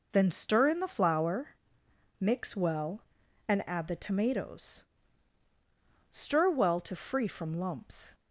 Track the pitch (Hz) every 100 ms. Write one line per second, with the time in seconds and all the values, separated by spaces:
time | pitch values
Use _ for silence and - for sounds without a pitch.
0 | _ 196 190 - - 214 285 339 359 -
1 | 175 156 165 202 294 _ _ _ _ _
2 | _ _ 196 240 - 202 175 156 156 208
3 | _ _ _ _ - 202 - 175 160 170
4 | - 196 226 226 - - - - _ _
5 | _ _ _ _ _ _ _ _ _ _
6 | _ - - 294 370 285 185 175 - 180
7 | - 269 220 - 160 165 185 139 - -
8 | - _ _